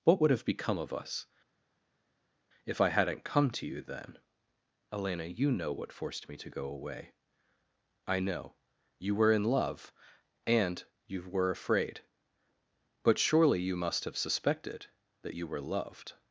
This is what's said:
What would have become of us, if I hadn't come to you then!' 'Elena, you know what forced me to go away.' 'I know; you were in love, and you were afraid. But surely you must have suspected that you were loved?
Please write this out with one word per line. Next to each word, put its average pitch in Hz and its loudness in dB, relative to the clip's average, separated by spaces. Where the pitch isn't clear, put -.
What 185 6
would 151 6
have 120 2
become 101 0
of 76 -4
us, - -8
if - -2
I 92 6
hadn't 87 0
come 143 2
to - -8
you 73 -6
then!' - -12
'Elena, 95 -4
you 104 0
know 82 0
what - -8
forced - -8
me 73 -10
to - -12
go 69 -6
away.' 69 -8
'I 95 0
know; 87 -4
you 101 0
were 110 6
in 104 2
love, 95 0
and 101 2
you 92 -6
were 92 0
afraid. 95 0
But 113 6
surely 151 4
you 92 0
must 87 -2
have - -6
suspected - -2
that 87 -8
you 85 -6
were 73 -4
loved? - -6